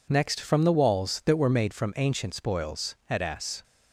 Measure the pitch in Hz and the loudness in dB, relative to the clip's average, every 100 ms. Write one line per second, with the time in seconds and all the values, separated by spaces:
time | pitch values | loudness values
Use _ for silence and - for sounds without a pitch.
0 | - 143 151 - - 151 165 165 131 95 | 0 0 0 -6 0 4 4 4 4 2
1 | 95 - - 156 135 127 107 - 110 117 | -2 -2 0 2 4 2 0 -2 -6 -2
2 | 139 - 98 - 120 90 76 78 - - | -2 -2 -6 -6 -4 -2 -4 -6 -8 -10
3 | _ 110 85 76 - - _ _ _ | _ -4 -4 -6 -8 -10 _ _ _